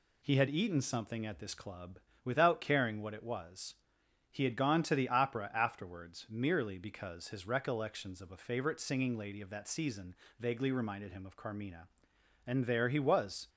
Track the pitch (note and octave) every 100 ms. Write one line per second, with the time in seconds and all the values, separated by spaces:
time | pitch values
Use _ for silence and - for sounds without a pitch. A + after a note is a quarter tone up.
0 | _ _ - C3+ C3+ D3+ A3 D#3 B2+ B2
1 | G#2+ A2+ G#2+ G2+ G#2 - - F2+ F2+ F#2
2 | _ _ B2+ B2 E3+ E3 - C#3+ A#2+ G#2+
3 | G#2 G#2+ A#2 A2 E2+ F#2 - - _ _
4 | _ _ _ - C3 A#2 C#3 D#3+ D#3 C#3+
5 | B2 B2 C3+ A2+ G2+ A2+ A#2 - F2+ F2
6 | E2+ - - A2 C3+ F3 A2 F#2 G2+ -
7 | F#2+ E2+ - G#2 F2+ C3 - A#2 - -
8 | G2 F2+ F2+ F2+ - B2 C#3+ D#3+ - C3+
9 | B2+ A#2 G2+ G2+ F#2+ G#2 G#2+ - D3+ G2+
10 | F2+ - - _ A#2+ A#2 C3+ C3 A2 G2
11 | G2+ F#2 F#2+ - A2 G#2 G2+ E2 E2 _
12 | _ _ _ _ - C3 A#2+ A#2 B2 D3
13 | C#3 F#3 D#3 - -